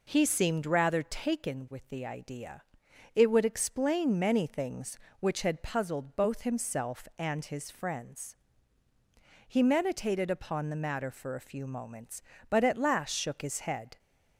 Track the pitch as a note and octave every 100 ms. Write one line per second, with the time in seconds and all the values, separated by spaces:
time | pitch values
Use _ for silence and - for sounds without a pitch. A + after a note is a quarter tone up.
0 | - D4 D4+ - F3 D#3+ D3 E3+ E3 E3
1 | D#3 - D4+ D#4 - C3 C3 C3+ - C3+
2 | B2 B2 B2 B2 A2 C#3+ _ _ _ -
3 | - - A3+ A3 A3 - - - C4+ E4+
4 | D#4 F#3 F#3+ A3+ D#3+ - B2+ B2 C3+ -
5 | - _ G3 - F3+ D#3+ - A#3 F#3 D3
6 | C#3 - G3+ A3+ B3 A#3+ - C#3 A#2+ B2+
7 | - - E3 D3+ - D3 - - F#3 C#3
8 | B2 C#3 - - _ _ _ _ _ _
9 | _ _ _ - - C4 B3+ D4 F#4 -
10 | G#3+ F#3+ F3+ F3+ - D#3 D3+ D3+ D3+ C#3
11 | C3 - C3+ C3 - C#3 C3+ B2+ A#2 A2+
12 | A#2+ - - - - A3 B3 A3 D4 A3+
13 | C#3+ - - - D3 - - B2+ A2+ -
14 | _ _ _